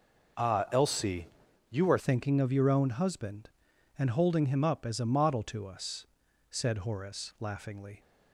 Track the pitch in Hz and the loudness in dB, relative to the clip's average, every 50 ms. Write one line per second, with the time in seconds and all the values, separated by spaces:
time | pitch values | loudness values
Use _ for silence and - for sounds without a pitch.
0 | _ _ _ _ _ _ _ - 120 117 110 98 - - - 131 147 143 - - | _ _ _ _ _ _ _ -2 2 2 4 2 2 2 4 4 4 2 0 -2
1 | - 101 92 87 82 - - _ - _ _ _ _ _ - 139 185 180 143 107 | -2 -2 -4 -4 -8 -12 -20 _ -20 _ _ _ _ _ -2 0 4 4 4 4
2 | - - 131 120 - 139 143 139 135 127 135 135 131 139 135 139 139 135 110 117 | 4 2 0 2 2 2 2 2 2 2 2 4 4 4 4 4 2 0 0 0
3 | 185 190 170 - 117 98 104 104 110 - _ _ _ _ _ _ _ _ _ - | -2 -2 -2 -4 -10 -10 -10 -12 -18 -20 _ _ _ _ _ _ _ _ _ -2
4 | 139 127 107 151 175 180 165 165 151 131 139 139 147 165 143 - - 117 110 123 | -2 0 2 2 2 2 4 2 2 2 2 2 2 0 0 -2 -4 -8 -4 -2
5 | 120 113 127 143 151 156 139 113 104 - - 110 98 95 90 - - - - - | -2 0 2 2 2 2 0 -2 -6 -6 -8 -10 -10 -10 -12 -12 -12 -12 -12 -12
6 | - _ _ _ _ _ _ _ _ _ - - - 123 113 101 90 113 107 95 | -16 _ _ _ _ _ _ _ _ _ -8 -4 -2 -2 -2 -2 -4 -6 -6 -6
7 | 95 98 98 - - - _ _ 113 104 101 95 - 110 101 101 101 101 104 - | -8 -10 -12 -12 -12 -12 _ _ -8 -8 -8 -8 -10 -12 -12 -12 -14 -16 -16 -18
8 | _ _ _ _ _ _ | _ _ _ _ _ _